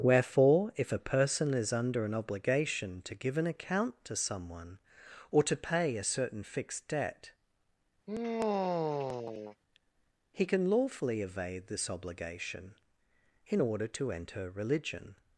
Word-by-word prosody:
Wherefore 135 - +7
if - - -1
a - - +1
person 140 +2 +2
is 120 -4 +1
under 120 -1 0
an 105 +1 -3
obligation 105 -2 0
to - - -8
give 130 +3 -3
an 160 - +3
account 185 +7 -2
to - - -8
someone 85 -2 -4 0.5
or 150 - +7
to 155 +1 +2
pay 165 -2 0
a 100 - -5
certain 110 0 0
fixed - - -6
debt, - - -3 3.0
he 195 - +1
can 185 0 +2
lawfully 205 - +2
evade 90 -1 -7
this 105 -3 -2
obligation 90 +1 -8 0.7
in - - +1
order 110 0 +1
to 125 +2 -3
enter 90 +2 -8
religion. 105 - -3
115 Hz, 125 wpm, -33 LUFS, 95-150 Hz, 3.0 s, Wherefore